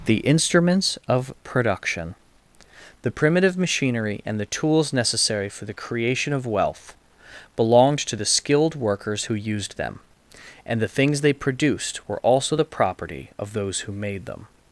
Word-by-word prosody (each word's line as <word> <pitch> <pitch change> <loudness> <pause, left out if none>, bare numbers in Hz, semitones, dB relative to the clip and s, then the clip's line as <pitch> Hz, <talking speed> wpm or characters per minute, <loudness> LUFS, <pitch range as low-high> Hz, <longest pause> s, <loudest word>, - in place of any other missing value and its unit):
The 110 -2 +3
instruments 170 - +3
of 130 +1 0
production 95 -8 -2 0.9
the - - -2
primitive 180 +5 +3
machinery 120 - -1
and 105 +1 -5
the 105 - -4
tools 155 +5 +1
necessary 110 -4 +2
for 100 - -13
the 105 - -10
creation 120 +6 -2
of 135 -2 -3
wealth 110 -3 -3 0.6
belonged 125 +5 +5
to 120 - -2
the 105 -2 -7
skilled 150 +8 +3
workers 105 -4 -3
who 115 - -3
used 105 -1 -6
them, - - -7 0.7
and 115 -1 -2
the 110 - +1
things 140 +1 +1
they 145 -1 +4
produced 140 +1 -2
were - - -6
also 135 +4 +3
the 155 0 +2
property 85 - -4
of 105 0 -9
those 100 -4 -3
who - - -10
made 100 -2 -8
them. - - -14
120 Hz, 155 wpm, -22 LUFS, 105-145 Hz, 0.9 s, belonged